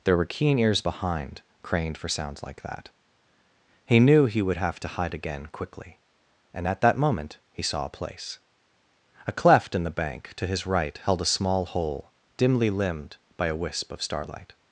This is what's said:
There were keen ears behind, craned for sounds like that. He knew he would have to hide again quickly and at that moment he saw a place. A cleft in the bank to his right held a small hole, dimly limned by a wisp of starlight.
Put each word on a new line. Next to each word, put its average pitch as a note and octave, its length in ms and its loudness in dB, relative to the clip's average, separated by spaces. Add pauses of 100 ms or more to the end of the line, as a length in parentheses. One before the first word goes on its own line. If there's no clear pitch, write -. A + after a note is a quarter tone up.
There F2+ 140 4
were E2+ 80 2
keen D3 320 0
ears A2 240 2
behind, E2+ 600 -4 (200)
craned D#2+ 360 -2
for E2+ 100 -8
sounds D2 340 -6
like C2+ 200 -14
that. - 280 -10 (920)
He A#2 160 6
knew C#3+ 260 8
he G#2+ 160 0
would F#2 140 2
have F2 240 -2
to F#2 80 -8
hide F2 260 -4
again D2+ 380 -8
quickly - 460 -12 (540)
and F2 140 -6
at F#2+ 160 0
that A#2 160 6
moment A2+ 400 -2 (140)
he - 100 -8
saw D#2 240 -4
a C#2+ 60 -6
place. - 480 -10 (880)
A G#2 60 -6
cleft - 420 4
in F2 100 0
the E2 60 -2
bank D2+ 460 -6
to - 100 -4
his F#2 200 -4
right F2 380 0
held F#2 160 2
a F2 60 -2
small F#2+ 400 0
hole, D#2+ 480 -4 (240)
dimly B2 320 4
limned F2+ 480 -4 (180)
by E2+ 120 0
a D#2+ 80 -2
wisp D#2+ 360 -6
of - 100 -10
starlight. D2+ 520 -8 (180)